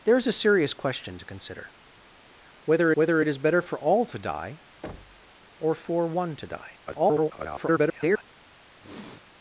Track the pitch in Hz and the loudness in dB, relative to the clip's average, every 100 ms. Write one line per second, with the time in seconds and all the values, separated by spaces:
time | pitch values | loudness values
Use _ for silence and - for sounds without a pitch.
0 | - 254 240 - 214 202 147 - 139 123 | 4 4 4 2 4 4 2 -2 -4 -6
1 | - 90 - 98 - 92 - - - - | -10 -14 -14 -14 -12 -12 -16 -20 -20 -20
2 | - - - - - - - 165 170 151 | -20 -20 -20 -20 -20 -10 0 4 4 4
3 | 160 160 151 135 151 175 170 156 147 202 | 4 4 2 2 2 2 0 -4 2 2
4 | 240 113 98 76 87 156 - - - - | 0 -6 -6 -6 -8 -12 -20 -16 -14 -14
5 | - - - - - - 160 156 - 170 | -20 -20 -20 -20 -20 -4 -2 -2 -2 -2
6 | 170 165 175 147 87 - - - - - | 0 -2 -4 -8 -10 -12 -14 -16 -14 0
7 | 175 151 156 - - - 147 160 151 - | 2 2 0 -4 -10 -6 0 2 2 2
8 | 156 202 - - - - - - - - | 0 0 -2 -20 -20 -20 -20 -20 -18 -16
9 | - - - - | -16 -18 -20 -20